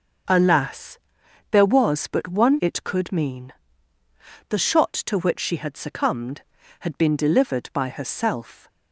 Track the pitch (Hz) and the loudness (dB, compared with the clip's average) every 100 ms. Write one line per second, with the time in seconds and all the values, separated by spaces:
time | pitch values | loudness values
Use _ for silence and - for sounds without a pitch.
0 | _ _ - 185 180 156 131 - - - | _ _ 0 4 6 4 2 -10 -20 -20
1 | _ _ _ _ _ 202 202 262 226 147 | _ _ _ _ _ 4 6 4 2 -2
2 | - 165 180 185 240 294 175 - - 185 | -4 -6 -4 2 2 4 0 -4 -4 -4
3 | 180 175 147 127 127 - _ _ _ _ | -2 -2 -2 -6 -16 -20 _ _ _ _
4 | _ _ - - _ 208 - 330 - - | _ _ -20 -20 _ -4 2 2 2 -2
5 | - 196 180 - - 160 151 - 147 - | -4 0 0 -2 -6 -6 -6 -10 -12 -4
6 | 269 127 120 143 _ _ _ _ 170 - | -2 -2 -6 -10 _ _ _ _ -10 0
7 | 156 151 151 202 269 127 - 143 131 - | 0 2 2 2 2 -2 -4 -4 -4 -6
8 | 131 - 226 131 - - _ _ _ | -8 -2 -2 -2 -8 -20 _ _ _